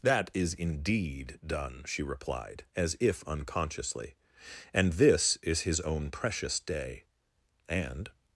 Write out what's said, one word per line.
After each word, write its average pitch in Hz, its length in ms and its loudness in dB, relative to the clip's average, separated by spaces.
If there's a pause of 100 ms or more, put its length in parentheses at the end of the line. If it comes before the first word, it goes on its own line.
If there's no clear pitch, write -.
"That 123 300 4
is 90 220 2
indeed 80 880 -2
done," 71 400 -6
she - 160 -6
replied, 65 640 -6 (120)
as 85 240 0
if 113 280 2
unconsciously;" 76 880 -4 (580)
and 92 200 4
this 107 500 6
is 80 180 0
his 80 180 0
own 78 300 -2
precious - 500 -4
day." 65 440 -6 (680)
"And 78 400 -2 (260)